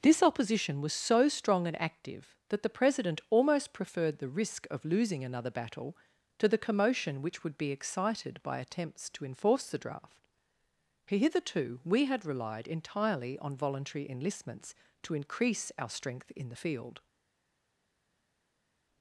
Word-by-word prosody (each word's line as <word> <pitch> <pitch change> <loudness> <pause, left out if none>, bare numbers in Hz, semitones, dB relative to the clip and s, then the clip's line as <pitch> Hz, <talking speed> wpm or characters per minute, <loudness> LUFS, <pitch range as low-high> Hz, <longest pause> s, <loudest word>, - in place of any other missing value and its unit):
This 320 +6 +9
opposition 225 - +4
was 150 +1 -1
so 240 +5 +6
strong 200 - +2
and 165 - -4
active 160 0 -6
that 210 0 -1
the 225 - +2
President 260 - +2
almost 280 +5 +5
preferred 165 -5 -2
the 140 - -6
risk 205 +11 -3
of - - -6
losing 175 - +1
another 125 0 -5
battle 120 +5 -8 0.4
to 215 - +7
the 225 +1 +4
commotion 205 - +1
which 170 +4 -5
would 165 -4 -5
be 145 -1 -2
excited 205 +10 -3
by - - -4
attempts 165 +6 -7
to 145 - -9
enforce 205 - +2
the - - -3
draft; - - -13 0.8
hitherto 200 - +1
we 220 +11 +5
had 260 -8 -1
relied 115 -6 -5
entirely 160 - -2
on 145 -2 -6
voluntary 140 +1 -4
enlistments 145 +11 -6 0.3
to 170 - -5
increase 200 +9 -1
our - - -5
strength 130 -2 -7
in 135 -4 -10
the 120 - -13
field. 125 -4 -6
170 Hz, 145 wpm, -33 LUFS, 140-220 Hz, 0.8 s, This